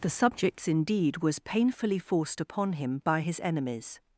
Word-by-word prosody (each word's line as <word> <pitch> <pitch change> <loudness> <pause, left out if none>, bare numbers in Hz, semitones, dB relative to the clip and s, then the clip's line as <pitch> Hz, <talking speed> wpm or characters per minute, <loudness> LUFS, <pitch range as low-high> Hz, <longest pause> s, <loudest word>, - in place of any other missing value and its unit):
The 185 - 0
subjects 190 - +1
indeed 165 0 +2
was 155 -3 +2
painfully 225 - +1
forced 165 -2 -1
upon 195 +4 -2
him 135 -2 -4
by 160 -1 +3
his 165 +1 -3
enemies. 135 -10 -3
165 Hz, 160 wpm, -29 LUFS, 155-195 Hz, -, by